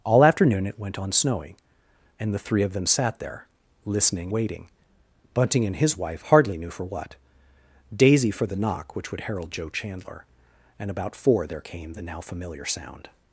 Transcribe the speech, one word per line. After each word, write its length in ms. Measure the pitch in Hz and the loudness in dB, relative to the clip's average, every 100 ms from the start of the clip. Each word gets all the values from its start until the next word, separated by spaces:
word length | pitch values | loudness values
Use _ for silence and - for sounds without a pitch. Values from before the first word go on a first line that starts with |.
All 220 | - 117 | 6 8
afternoon 400 | 151 - 175 98 | 8 8 4 4
it 140 | 98 - | -2 -4
went 180 | 101 95 | -6 -4
on 140 | 98 | -2
snowing; 460 | - 143 101 76 - _ _ _ _ _ _ | 0 0 -2 -6 -18 _ _ _ _ _ _
and 140 | 107 | -4
the 60 | 101 | -4
three 240 | - 107 | 0 2
of 100 | 98 | 2
them 140 | 98 90 | -2 0
sat 320 | - 120 - | 0 0 -4
there, 260 | 71 - - _ _ _ | -12 -12 -18 _ _ _
listening 480 | 104 101 - 95 87 | -4 -2 0 -2 -4
waiting, 400 | 110 110 85 85 _ _ _ _ _ _ | -4 -4 -6 -14 _ _ _ _ _ _
Bunting 320 | - 127 127 107 | 0 2 2 0
and 100 | 87 | 0
his 220 | 156 98 | 0 0
wife 240 | 82 82 | -6 -8
hardly 340 | - 151 123 85 | 6 6 6 -4
knew 140 | 85 | -8
for 160 | - 90 | -10 -8
what; 300 | 80 76 - _ _ _ _ _ _ _ | -8 -10 -18 _ _ _ _ _ _ _
Daisy 360 | 104 135 143 117 | 4 6 6 2
for 160 | - - | -2 -4
the 100 | 95 | -2
knock 400 | 110 90 78 - | -2 -4 -8 -12
which 160 | - | -10
would 100 | 90 | -10
herald 280 | - 101 85 | -8 -8 -8
Joe 180 | 92 80 | -10 -8
Chandler. 560 | - 107 92 - - - _ _ _ _ _ | -8 -8 -10 -12 -16 -18 _ _ _ _ _
And 100 | 101 | -8
about 240 | 98 95 | -6 -8
four 320 | - 139 110 76 | 0 2 4 0
there 140 | 78 | -8
came 320 | - 85 80 | -10 -14 -12
the 100 | 82 | -12
now 200 | 85 82 | -12 -12
familiar 420 | - 87 90 73 | -10 -10 -10 -10
sound. 460 | - - 65 - - _ _ | -8 -10 -10 -16 -20 _ _